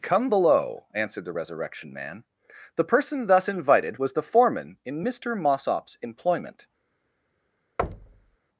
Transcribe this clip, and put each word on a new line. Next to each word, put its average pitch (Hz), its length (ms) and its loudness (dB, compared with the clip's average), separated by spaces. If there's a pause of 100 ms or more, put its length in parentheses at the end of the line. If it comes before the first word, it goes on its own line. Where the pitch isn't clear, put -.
"Come 220 300 2
below," 139 640 2
answered 104 300 -4
the 87 80 -8
Resurrection 80 600 -8
Man. 71 320 -12 (540)
The 165 80 0
person 262 420 0
thus 185 220 6
invited 127 500 2
was 131 160 -2
the 156 80 0
foreman 110 640 2
in 156 220 -6
Mister 240 320 -6
Mossop's 139 680 -2
employment. 120 640 -4 (1900)